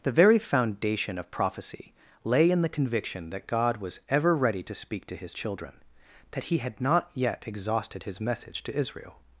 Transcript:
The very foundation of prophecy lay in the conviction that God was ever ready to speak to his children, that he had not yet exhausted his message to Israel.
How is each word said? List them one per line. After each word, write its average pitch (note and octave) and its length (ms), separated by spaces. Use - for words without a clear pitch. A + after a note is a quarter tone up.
The C3+ 80
very G3 280
foundation G#2+ 760
of - 140
prophecy - 600
lay C#3 260
in F3+ 120
the E3 80
conviction A2 600
that F#2+ 180
God A#2 300
was F#2+ 320
ever D#3 260
ready A2+ 280
to G2+ 120
speak - 320
to - 80
his F2 180
children, F#2 400
that - 140
he E3+ 120
had A#2+ 240
not C#3+ 320
yet B2 340
exhausted G#2 560
his F#2+ 160
message - 440
to - 120
Israel. - 460